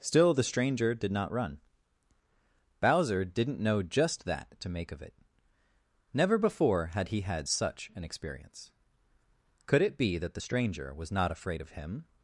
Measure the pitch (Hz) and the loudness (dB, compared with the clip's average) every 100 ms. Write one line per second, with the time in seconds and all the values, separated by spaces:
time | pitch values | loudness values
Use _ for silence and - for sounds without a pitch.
0 | - 151 175 135 120 - 131 123 117 117 | 4 6 6 6 2 0 0 2 0 0
1 | 98 101 90 113 95 73 _ _ _ _ | -2 0 -2 -2 -4 -8 _ _ _ _
2 | _ _ _ _ _ _ _ _ 120 165 | _ _ _ _ _ _ _ _ 4 4
3 | 147 95 92 110 120 135 110 107 87 - | 2 0 -2 0 -2 0 0 2 0 0
4 | 160 - - 76 - - 92 87 85 73 | 0 -2 -4 -6 -6 -12 -8 -6 -8 -12
5 | - _ _ _ _ _ _ _ _ _ | -14 _ _ _ _ _ _ _ _ _
6 | _ 131 185 220 214 - 147 92 82 92 | _ 0 2 2 2 2 2 4 0 -4
7 | 90 107 92 82 71 - 113 - - - | -2 -4 -2 -4 -4 -2 -2 -4 -14 -12
8 | 80 - 78 67 - - - _ _ _ | -12 -10 -10 -10 -16 -20 -20 _ _ _
9 | _ _ _ _ _ _ - 139 202 - | _ _ _ _ _ _ 0 2 2 0
10 | 113 85 85 - - 123 117 78 67 73 | 0 0 -4 -8 -4 -2 -2 -4 -10 -10
11 | 90 98 87 85 95 80 73 - 76 120 | -4 0 0 -2 -6 -6 -8 -12 -10 -10
12 | 165 _ | -12 _